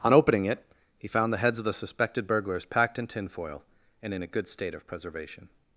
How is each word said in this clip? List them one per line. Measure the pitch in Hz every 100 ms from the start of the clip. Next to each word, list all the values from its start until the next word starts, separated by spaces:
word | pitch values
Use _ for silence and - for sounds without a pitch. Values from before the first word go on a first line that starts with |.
On | 117
opening | 139 156 110 98
it | 127 _ _ _ _
he | 104
found | 113 113
the | 107
heads | 120 117
of |
the | 107
suspected | 98 104 - 113 - 98
burglars | 107 101 90 -
packed | 120 117 -
in | 117
tinfoil | 110 98 - 82 71 _ _ _ _
and | 107
in | 95
a | 87
good | 110 92
state | - 92
of | 78 -
preservation. | 85 87 80 78 - 87 _ _